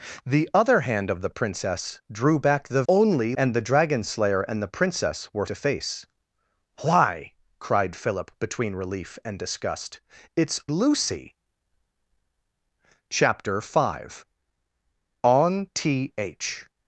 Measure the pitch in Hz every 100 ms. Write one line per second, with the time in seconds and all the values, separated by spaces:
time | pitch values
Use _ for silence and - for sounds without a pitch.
0 | - - - 147 160 190 233 226 127 107
1 | 98 90 92 - 113 92 101 85 - -
2 | _ 107 139 156 143 143 - 127 127 185
3 | 220 156 113 127 131 117 107 139 160 135
4 | 98 - 104 95 98 110 101 - 185 -
5 | 92 76 - 104 95 101 147 104 - -
6 | - _ _ _ _ _ _ - 143 180
7 | 123 82 71 _ _ _ - 107 95 85
8 | 117 95 85 _ 113 - 110 92 92 98
9 | 85 - 113 98 92 - 98 78 - -
10 | _ - - - 160 - - 160 269 294
11 | - 78 - _ _ _ _ _ _ _
12 | _ _ _ _ _ _ _ _ _ _
13 | _ - 135 110 - 98 - 160 123 71
14 | 55 - - _ _ _ _ _ _ _
15 | _ _ 120 131 170 196 196 - 160 131
16 | 135 - 98 - - - - _